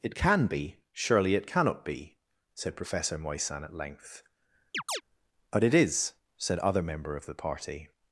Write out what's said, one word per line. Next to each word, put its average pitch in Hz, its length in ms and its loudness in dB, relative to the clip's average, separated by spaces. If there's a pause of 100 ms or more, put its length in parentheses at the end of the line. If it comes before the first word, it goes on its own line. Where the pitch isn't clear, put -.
"It 113 120 -4
can 175 320 4
be, 73 300 -4 (140)
surely 98 440 4
it - 120 0
cannot 160 380 2
be," 71 320 -8 (360)
said - 220 -6
Professor 85 420 -4
Moissan 73 460 -6
at 78 100 -12
length. 73 500 -10 (1300)
"But 104 120 4
it 120 120 4
is," 135 380 4 (240)
said - 220 -2
other 95 240 2
member 78 320 -6
of 73 100 -10
the 76 100 -10
party. 73 540 -8 (220)